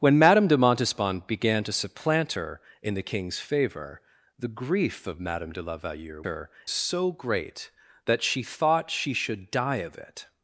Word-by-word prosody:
When 145 0 +8
Madame 190 +7 +9
de 150 - +6
Montespan 110 -7 +2
began 110 -1 +1
to 105 - -6
supplant 155 +10 0
her - - -6 0.2
in 105 - -3
the 95 -1 -4
king's 95 -2 -4
favor, 140 -3 -2 0.4
the 120 - -4
grief 130 - -2
of 85 - -8
Madame 85 -2 -6
de 90 +3 -8
La 85 -1 -7
Valliere 80 0 -10
her - - -7 0.2
so 180 +1 0
great 140 -9 -5 0.3
that 115 0 +2
she 130 -2 +1
thought 160 +3 +1
she 150 -3 -1
should 105 -5 -3
die 135 +1 0
of - - -8
it. - - -15
120 Hz, 170 wpm, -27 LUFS, 95-150 Hz, 0.4 s, Madame